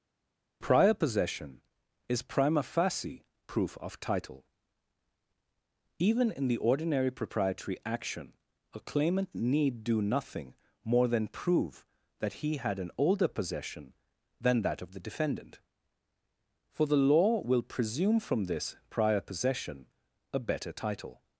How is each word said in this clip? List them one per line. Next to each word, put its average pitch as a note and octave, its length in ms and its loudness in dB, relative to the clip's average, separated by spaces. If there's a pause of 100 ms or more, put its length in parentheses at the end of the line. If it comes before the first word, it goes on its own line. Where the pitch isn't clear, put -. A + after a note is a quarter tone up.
(600)
Prior E3 320 6
possession F2+ 640 -2 (480)
is B2 140 0
prima D3 400 2
facie - 640 -4 (240)
proof G2 300 0
of - 220 -10
title. F2+ 460 -4 (1500)
Even A3 320 4
in C#3 160 -2
the A#2+ 120 2
ordinary C3+ 520 2
proprietary G2 720 -2
action F2 520 -6 (360)
a - 60 -12
claimant F3 560 -2
need B2 480 0
do A2 180 2
nothing G2+ 540 -2 (300)
more A#2+ 240 4
than A2+ 180 2
prove A#2+ 580 -2 (360)
that G#2 240 -4
he D3+ 140 -2
had G#2+ 200 -2
an F2+ 200 -6
older F3+ 280 2
possession D#2+ 680 -6 (440)
than B2 220 2
that F2+ 220 -2
of F2+ 100 -12
the F#2+ 80 -10
defendant; A2+ 600 -6 (1080)
for D3+ 180 0
the C#3+ 160 4
law F3 380 4
will A#2+ 220 2
presume D#3+ 580 0
from A2+ 240 -2
this E2+ 320 -4 (140)
prior G#2+ 320 2
possession F2 640 -4 (440)
a C3+ 80 -4
better F2 340 -4
title. G2+ 500 -6 (160)